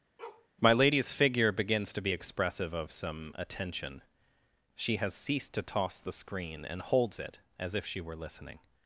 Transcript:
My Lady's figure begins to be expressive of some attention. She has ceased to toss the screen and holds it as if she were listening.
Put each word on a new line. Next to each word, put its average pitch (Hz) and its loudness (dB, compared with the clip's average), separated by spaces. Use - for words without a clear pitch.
My 117 10
Lady's 135 6
figure 123 4
begins 104 0
to 101 -4
be 95 0
expressive 90 -2
of 80 -4
some 78 -6
attention. 85 -6
She - 0
has 101 0
ceased - -2
to 107 0
toss - -2
the 90 -4
screen 80 -6
and 90 -6
holds 120 2
it - -10
as 107 -4
if 101 -2
she - -4
were 82 -8
listening. 78 -10